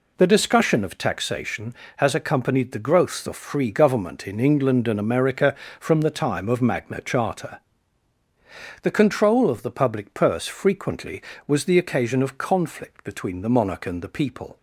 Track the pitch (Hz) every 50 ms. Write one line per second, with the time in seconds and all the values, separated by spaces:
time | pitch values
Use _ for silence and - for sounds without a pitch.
0 | _ _ _ - 185 175 214 202 - - - 233 220 - - 120 98 90 - -
1 | - 113 85 - - - - 67 78 - - - 107 120 123 - - - - -
2 | 139 143 127 156 - - 156 131 123 - 131 135 123 123 - 113 107 131 165 180
3 | 147 - - - - - 80 - - - - 147 135 110 98 - 151 139 131 113
4 | 90 73 - - - 101 98 107 123 143 151 143 135 131 127 127 110 117 107 104
5 | 104 110 123 127 131 135 131 - 143 139 - - - - - - - - 165 156
6 | 151 156 - - 160 131 98 87 92 110 123 113 127 117 92 80 - _ 104 -
7 | - - - 127 113 98 92 - - - - - _ _ _ _ _ _ _ _
8 | _ _ _ _ _ _ _ _ _ _ - - - - - - - 175 - -
9 | 214 202 - - 214 208 226 254 247 170 120 104 - 123 - - 139 123 110 107
10 | 101 _ _ - 170 135 87 80 - - - - - 196 196 - - 143 - -
11 | - 78 85 101 - - - - _ - 147 143 - - 180 180 175 - - 143
12 | 120 113 131 131 135 131 - _ - - 185 185 170 - - - - - _ -
13 | _ 104 - - - 101 90 90 95 113 123 127 107 95 85 - - 98 90 87
14 | 85 - - - 151 123 - - 85 - - _